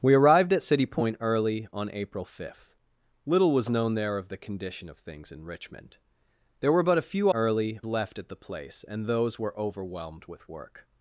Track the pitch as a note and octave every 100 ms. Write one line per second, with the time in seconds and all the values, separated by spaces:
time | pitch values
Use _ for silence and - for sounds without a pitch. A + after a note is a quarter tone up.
0 | C3 C3+ C#3+ E3 F3+ F#3 - C#3+ C3 -
1 | A2+ A2 A2+ A2+ A2 A2 G#2+ G#2 G#2 G#2
2 | G2+ G2+ F#2 - E2+ - _ _ _ _
3 | _ _ - F3+ F#3 C#3 A2+ A#2 A2+ A2
4 | G#2 G2+ F#2+ G2 - G2 F#2+ - F2 D2
5 | - D2+ D2+ D2 D#2+ F2 - - - -
6 | _ _ _ _ _ _ C#3 E3+ E3+ E3+
7 | - G3 G3+ A2+ A2+ A2 A2 A2 A2+ A2
8 | G#2 - F#2 F#2+ - E2+ C#2+ - - G#2+
9 | G#2+ A#2 A#2 A2+ G#2+ - G#2+ G2 F#2 F2
10 | D#2+ D#2+ D#2+ D#2+ - D#2+ - - _ _